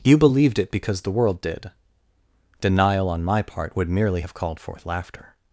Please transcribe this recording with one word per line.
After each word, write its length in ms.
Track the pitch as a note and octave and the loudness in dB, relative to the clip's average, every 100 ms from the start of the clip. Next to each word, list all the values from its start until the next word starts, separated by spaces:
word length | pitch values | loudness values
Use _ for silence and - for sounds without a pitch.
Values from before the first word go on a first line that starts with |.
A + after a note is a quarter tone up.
You 140 | B2+ D3+ | 6 6
believed 400 | D3+ C3 C#3+ A2 | 6 4 2 2
it 140 | F#2 | -4
because 300 | G#2 - F#2+ | -4 -4 -6
the 100 | G2 | -4
world 300 | G2+ A2+ F2 | 0 0 -2
did. 300 | E2+ - - _ _ _ _ _ _ _ _ _ | -6 -8 -14 _ _ _ _ _ _ _ _ _
Denial 480 | G2 F#2+ G2 G2 F#2+ | 0 4 4 2 -2
on 160 | E2+ | -2
my 200 | E2+ G#2+ | -2 -2
part 320 | G2+ - D#2+ | -2 -8 -8
would 140 | - E2+ | -6 -2
merely 320 | F#2 G#2+ F2+ | 0 0 -2
have 140 | D#2 | -6
called 260 | - E2+ D#2 | -6 -6 -6
forth 260 | - D#2 | -12 -12
laughter. 500 | E2+ F2 F2+ - - _ _ | -8 -8 -8 -18 -20 _ _